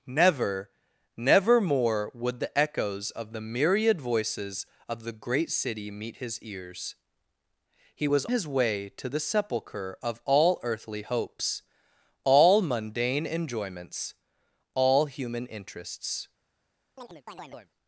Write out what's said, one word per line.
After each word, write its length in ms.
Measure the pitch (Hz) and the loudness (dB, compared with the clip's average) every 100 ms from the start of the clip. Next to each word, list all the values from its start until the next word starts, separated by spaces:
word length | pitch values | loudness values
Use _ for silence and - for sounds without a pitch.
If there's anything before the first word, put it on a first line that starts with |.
Never, 640 | - 135 180 139 107 95 101 _ _ _ _ | -4 4 4 4 0 0 -6 _ _ _ _
never 460 | - 120 180 190 240 | -4 4 6 6 4
more 500 | 185 139 120 110 107 | 6 2 2 2 -2
would 240 | 120 120 123 | -2 -4 -2
the 180 | 135 143 | -2 2
echoes 540 | 151 - 107 98 101 | 2 0 -2 -2 -6
of 220 | - 110 | -8 -8
the 80 | 110 | -6
myriad 600 | 110 120 160 208 220 185 | -4 0 2 4 2 2
voices 640 | 127 113 107 - 101 95 - _ - | 2 0 0 -4 -6 -8 -12 _ -8
of 140 | 117 | -6
the 80 | 113 | -6
great 400 | 110 123 135 160 | -8 -2 -2 0
city 400 | - 131 110 104 | -4 -4 -4 -8
meet 260 | 101 113 - | -8 -10 -8
his 220 | 120 - | -8 -8
ears! 540 | 110 95 90 90 - - _ _ _ _ _ _ _ _ _ | -10 -10 -10 -10 -12 -14 _ _ _ _ _ _ _ _ _
He 120 | _ | _
was 200 | 147 143 127 | 0 0 2
his 200 | 247 160 | -2 0
way 440 | 135 120 104 101 - | 2 2 0 -4 -8
to 100 | 127 | -6
the 120 | 143 | -4
sepulchre 760 | - 214 202 117 - 107 95 92 | 0 -2 0 -4 -4 -8 -8 -6
of 180 | 123 113 - | -6 -6 2
all 340 | 139 170 185 | 4 4 2
earthly 420 | 120 110 - 107 | -2 -4 -4 -8
hopes, 580 | 101 123 104 - - - _ _ _ _ _ _ 135 | -2 -2 -2 -4 -6 -6 _ _ _ _ _ _ 6
all 360 | 139 170 208 | 8 8 6
mundane 640 | 170 117 110 113 120 139 160 | 2 -2 -2 -2 0 0 -2
enjoyments, 880 | 165 160 117 98 90 87 - - - _ _ _ _ _ | -4 -4 -4 -4 -8 -12 -10 -12 -14 _ _ _ _ _
all 320 | - 131 135 151 | 2 4 4 2
human 420 | 139 120 120 123 | -4 -4 -4 -6
interests! 800 | 107 98 - - - - - - _ _ _ _ _ _ - 240 165 214 175 151 127 95 _ | -10 -10 -12 -12 -12 -10 -10 -12 _ _ _ _ _ _ -20 -18 -16 -16 -16 -14 -16 -18 _